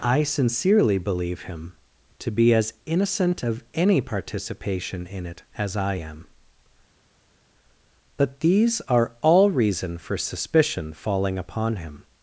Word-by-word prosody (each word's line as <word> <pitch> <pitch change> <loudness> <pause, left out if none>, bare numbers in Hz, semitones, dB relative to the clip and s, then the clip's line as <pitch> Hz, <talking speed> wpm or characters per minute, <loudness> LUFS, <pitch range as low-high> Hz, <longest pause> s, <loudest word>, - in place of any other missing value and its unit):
I 125 +5 +3
sincerely 145 - +3
believe 90 -2 -4
him 85 0 -11 0.5
to 120 - -4
be 115 +2 +5
as 110 0 +1
innocent 180 0 0
of 115 +1 -3
any 175 -2 +4
participation 95 -5 -6
in 95 -1 -8
it 85 0 -12
as 105 -3 -3
I 100 -1 -1
am, 80 -2 -10 1.9
but 140 -1 -1
these 220 +8 +3
are 120 -2 +3
all 180 +6 +7
reason 95 - 0
for 80 - -5
suspicion 150 - 0
falling 95 +1 -2
upon 110 +4 -3
him." 80 -5 -12
110 Hz, 130 wpm, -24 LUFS, 90-150 Hz, 1.9 s, all